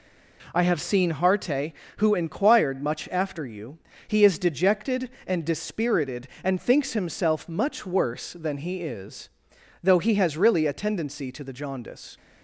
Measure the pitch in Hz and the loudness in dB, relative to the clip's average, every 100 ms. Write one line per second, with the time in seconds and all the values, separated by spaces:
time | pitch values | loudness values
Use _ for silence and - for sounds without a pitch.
0 | _ _ _ _ - 175 175 165 - 196 | _ _ _ _ -4 0 2 0 0 2
1 | 175 143 180 202 - 139 156 - - - | 2 2 2 2 0 -4 -4 -10 -20 0
2 | 214 196 165 - 196 233 143 135 147 156 | 2 2 -2 2 4 6 4 0 -2 -4
3 | - 180 190 - 131 107 113 160 _ - | -4 -2 -2 -6 -8 -8 -10 -14 _ -20
4 | - 214 202 156 175 135 185 208 - 254 | -2 4 4 4 -2 2 2 2 -2 -4
5 | 240 - - 180 151 160 - - 233 196 | -4 -10 -4 -2 -2 -4 -4 -2 2 2
6 | 135 123 127 - 180 185 - 285 262 220 | 0 -4 -10 -4 -2 0 4 2 2 -2
7 | 175 - 170 156 - 165 277 - 190 185 | -4 0 0 0 -2 -2 -2 -4 -2 0
8 | 131 123 - 170 156 143 165 185 170 110 | 0 -2 -12 -6 -6 -4 -6 -6 -6 -8
9 | 98 - - _ _ _ - _ 190 180 | -10 -14 -20 _ _ _ -20 _ 4 4
10 | 185 208 180 147 214 185 156 - 208 208 | 4 4 2 4 2 4 0 0 -4 -2
11 | 147 - 131 120 131 123 143 135 110 - | -4 -6 -8 -8 -12 -8 -8 -8 -10 -14
12 | - - _ _ | -18 -20 _ _